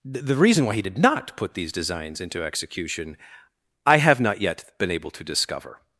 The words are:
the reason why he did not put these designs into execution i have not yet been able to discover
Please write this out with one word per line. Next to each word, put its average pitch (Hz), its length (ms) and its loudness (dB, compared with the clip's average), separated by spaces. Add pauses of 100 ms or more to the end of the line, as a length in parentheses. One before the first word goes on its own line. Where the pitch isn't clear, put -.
the 135 320 -2
reason 175 300 6
why 107 100 0
he 110 60 0
did 95 160 -6
not 196 400 2
put - 160 -4
these 82 180 -6
designs 80 500 -6
into 87 220 -6
execution 80 760 -8 (680)
i 151 100 8
have 147 240 4
not 104 200 2
yet 87 380 -2
been 95 120 0
able 78 200 -4
to - 140 -16
discover 73 560 -6 (200)